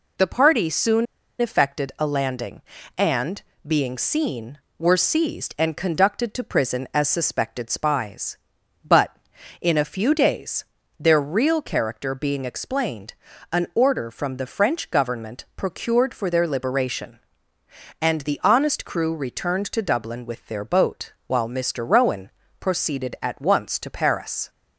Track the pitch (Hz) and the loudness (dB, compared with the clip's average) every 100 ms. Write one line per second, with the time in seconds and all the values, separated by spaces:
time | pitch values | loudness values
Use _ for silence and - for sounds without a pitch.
0 | _ - 185 - 285 277 165 - 226 220 | _ -2 -2 4 4 4 0 -2 2 2
1 | 240 _ _ - 240 - 139 - 135 - | 0 _ _ -4 0 2 0 0 -6 -2
2 | 151 143 135 127 107 - _ - - - | -2 0 -2 -4 -8 -10 _ -20 -12 -2
3 | 185 127 135 196 _ _ 147 147 131 127 | 0 2 -2 -6 _ _ -2 0 0 -4
4 | - 302 277 127 110 139 _ _ 165 180 | -2 -2 -2 -4 -8 -14 _ _ 2 2
5 | - 311 311 95 - - 160 156 190 156 | 2 0 0 -4 -10 -2 -2 -2 -4 4
6 | 196 - 226 - 233 165 131 127 131 147 | 2 2 -4 -4 -2 0 0 -2 -2 0
7 | 147 - 156 - 113 - 117 - 151 143 | 0 -2 -2 -2 -2 -4 -6 -2 0 0
8 | 107 98 - - _ _ _ _ 151 165 | -4 -10 -12 -12 _ _ _ _ 4 4
9 | 107 _ _ - - - 175 156 147 - | 4 _ _ -20 -20 -4 0 2 0 0
10 | 226 311 220 98 69 - - _ _ _ | 0 4 2 2 -8 -10 -10 _ _ _
11 | 156 156 143 180 294 330 - 139 110 - | 4 4 4 0 2 0 0 -2 -2 -4
12 | 135 135 143 139 131 - - 269 220 110 | -6 -4 -4 -2 -6 -8 -6 -2 -2 -6
13 | 101 - - - - 175 170 - 262 196 | -12 -18 -20 -20 -4 -2 0 4 4 2
14 | 117 - 139 131 131 - 214 330 - 151 | -4 -4 -4 -4 -6 2 0 2 0 0
15 | 123 120 110 120 - - 190 - - 233 | 2 -2 -6 -12 -16 -6 -6 -4 2 2
16 | 247 - 190 170 170 135 131 135 127 - | 2 -2 0 2 2 0 0 0 -2 -4
17 | 113 117 _ _ _ _ _ - - - | -10 -16 _ _ _ _ _ -20 -20 -2
18 | 160 160 147 143 190 240 294 - - 175 | -2 0 -2 0 4 4 2 -2 -6 -2
19 | 160 160 131 - 175 185 202 - 185 120 | -2 -2 -6 -4 -4 -2 -2 -2 0 0
20 | 113 117 120 113 _ 104 107 185 151 - | -2 -8 -8 -10 _ -6 0 2 2 0
21 | - _ _ 127 113 127 127 - 120 220 | -16 _ _ -2 0 -4 -4 -6 2 4
22 | 233 98 95 _ _ _ 190 175 - 139 | 4 0 -10 _ _ _ -4 -2 -4 -4
23 | 127 - 123 - 151 190 - - - - | -6 -4 -6 -2 2 2 0 -8 -8 0
24 | 151 107 - - - _ _ | 0 0 -4 -10 -10 _ _